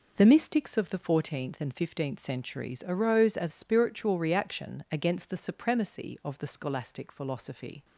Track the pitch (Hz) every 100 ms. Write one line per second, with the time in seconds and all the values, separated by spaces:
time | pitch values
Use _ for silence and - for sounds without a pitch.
0 | _ - 208 311 - 311 - - 185 180
1 | - 160 - 139 131 - 143 - 170 -
2 | 143 - - 127 - 131 120 127 - 180
3 | 226 226 220 - 170 - - 226 233 -
4 | 220 180 160 180 - - - 127 - 151
5 | 170 175 - 180 - - - 240 202 -
6 | - - 147 135 143 - 147 139 - -
7 | 131 - 135 127 - 127 120 139 _